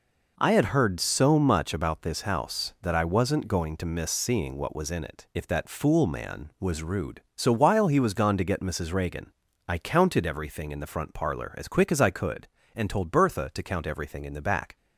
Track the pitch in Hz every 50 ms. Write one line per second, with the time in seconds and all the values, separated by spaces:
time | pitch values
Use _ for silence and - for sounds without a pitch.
0 | _ _ _ _ _ _ _ _ - 160 220 214 135 95 - 139 123 104 90 85
1 | - - - - 131 143 156 151 147 135 110 82 71 - - 78 82 80 78 -
2 | - - - - - 107 95 73 57 - - - - - - _ - 90 82 82
3 | 82 85 90 110 127 123 151 156 - 110 110 90 82 78 78 - 90 85 82 85
4 | 80 - - - - - 123 107 76 65 65 71 71 64 - 76 78 - 87 85
5 | 76 - - - - _ _ 85 - - 87 78 - - - - - 143 160 170
6 | 147 87 71 60 53 50 50 50 67 78 _ _ 95 92 82 76 80 80 98 101
7 | 78 64 - - _ _ _ - - 135 117 113 143 165 214 220 214 170 143 143
8 | 127 110 92 - 107 104 101 92 92 82 98 - - 92 85 - 87 78 87 95
9 | 90 85 - - - - _ _ _ _ _ _ _ - - - - - - 165
10 | 185 180 - 127 85 82 71 73 78 73 - - 78 73 71 71 73 - - 87
11 | 76 - _ - 78 78 69 60 60 - - - - - - - 196 - 170 139
12 | 127 98 - - - 80 58 - - _ _ _ _ _ _ 117 110 92 - 104
13 | 90 82 - 156 190 175 - - 69 69 _ - 87 - 98 85 76 78 76 -
14 | 73 - - 73 71 71 71 73 76 101 101 69 57 _ - _ _ _ _